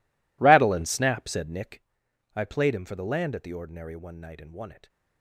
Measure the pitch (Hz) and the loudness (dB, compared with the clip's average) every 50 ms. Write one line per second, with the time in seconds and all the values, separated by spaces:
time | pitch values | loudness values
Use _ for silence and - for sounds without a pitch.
0 | _ _ _ _ _ _ _ _ 123 139 156 147 131 104 95 85 82 - - - | _ _ _ _ _ _ _ _ 8 10 10 10 8 4 2 0 -2 -4 -4 -2
1 | 131 131 123 104 _ - - 98 80 78 82 92 107 _ - - _ _ _ _ | 0 -2 -2 -2 _ -8 -8 -8 -6 -6 -8 -10 -10 _ -16 -20 _ _ _ _
2 | _ _ _ _ _ _ _ 104 107 - - 143 143 147 120 95 90 - 101 92 | _ _ _ _ _ _ _ -8 -8 -4 -2 0 0 0 0 -2 -8 -10 -10 -8
3 | 92 104 135 165 175 151 113 90 - 85 87 85 85 80 82 85 82 80 82 85 | -6 -4 -4 -4 -4 -4 -6 -8 -10 -10 -10 -10 -10 -12 -12 -12 -12 -12 -12 -12
4 | 85 87 85 82 82 82 82 80 76 76 82 90 113 82 78 - - _ _ _ | -14 -14 -14 -14 -16 -16 -16 -16 -18 -18 -14 -14 -14 -14 -16 -20 -20 _ _ _
5 | _ _ _ _ | _ _ _ _